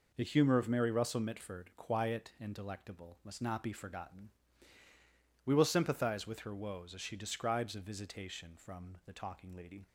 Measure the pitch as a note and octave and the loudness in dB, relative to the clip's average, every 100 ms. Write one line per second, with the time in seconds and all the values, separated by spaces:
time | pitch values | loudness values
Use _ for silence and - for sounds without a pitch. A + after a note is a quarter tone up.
0 | _ - A#2 D3+ C#3+ B2+ A#2 A#2+ A#2 A2+ | _ -4 4 6 8 8 6 2 4 4
1 | A#2+ A#2+ A2 A2+ - F2+ F2 - - A2 | 2 0 -2 -4 -10 -12 -12 -18 0 2
2 | A2+ A2+ - - G#2+ G#2 G2+ F#2 - E2+ | 2 -2 -6 -10 -8 -6 -6 -8 -10 -14
3 | E2+ F2 G#2+ - A#2+ A2 A#2 G2+ G2 F#2 | -14 -16 -16 -6 -4 -2 -4 -6 -8 -8
4 | E2+ F#2 G#2 _ _ _ - - - - | -10 -14 -18 _ _ _ -20 -20 -20 -20
5 | - _ _ _ - C#3+ D3+ F3 D3+ C3 | -20 _ _ _ 4 8 8 6 4 2
6 | A#2+ G#2 G#2+ A2+ A2 G2+ G#2 F#2+ F2 F#2 | 0 0 -4 -8 -6 -6 -4 -6 -8 -10
7 | - G#2 G#2+ - A#2 A#2 A2 G#2+ F#2+ G2+ | -8 -8 -6 0 2 2 0 -4 -6 -6
8 | G#2 - F#2+ - E2 E2 - F#2 F2+ F2+ | -8 -8 -8 -10 -12 -16 -12 -10 -10 -14
9 | - F#2 G2 F#2 F#2 F2+ F2 G2 G2 | -16 -8 -8 -8 -12 -12 -12 -14 -14